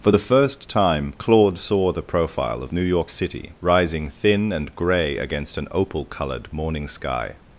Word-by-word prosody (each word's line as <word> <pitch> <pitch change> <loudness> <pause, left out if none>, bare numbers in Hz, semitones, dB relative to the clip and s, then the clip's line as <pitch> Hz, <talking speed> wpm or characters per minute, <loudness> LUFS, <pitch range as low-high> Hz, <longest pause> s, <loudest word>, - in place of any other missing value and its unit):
For 105 - +5
the 105 0 +5
first 140 +4 +3
time 75 - +2
Claude 105 -6 +5
saw 95 -2 +1
the - - -7
profile 80 -7 -2
of 65 - -11
New 90 +2 -1
York 90 -3 0
City, - - -3
rising 85 -4 +2
thin 105 +5 +2
and 75 -6 -5
gray 85 -4 +1
against 75 -1 -4
an - - -6
opal - - -2
coloured 65 -4 -7
morning 75 -1 -5
sky. - - -5
90 Hz, 175 wpm, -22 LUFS, 75-105 Hz, -, For